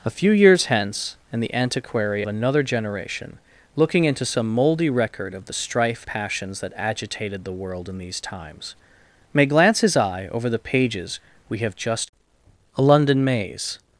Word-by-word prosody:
A - - -2
few 190 - +2
years 195 -4 +8
hence, 105 -5 -1 0.2
and 115 0 -3
the 110 - -6
antiquary 120 -4 -2
another 125 +8 0
generation 110 -6 -5 0.4
looking 160 +2 +3
into 135 -3 0
some 120 -1 -1
mouldy 155 +8 +2
record 110 -6 -2
of 95 +1 -14
the - - -14
strife 115 -1 -1
passions 100 -2 -5
that - - -8
agitated 105 -2 -5
the 95 - -9
world 90 -1 -9
in 95 -1 -10
these 90 0 -8
times, - - -12 0.6
may 145 -1 +6
glance 170 +10 +6
his 220 -6 +3
eye 95 0 0
over 120 +1 -3
the 115 - -1
pages 115 -7 -2 0.3
we 110 0 -5
have 110 -5 -3
just 115 +2 -3 0.7
A - - +2
London 140 -1 +6
Maze. 120 -8 -2
115 Hz, 165 wpm, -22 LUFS, 100-140 Hz, 0.7 s, years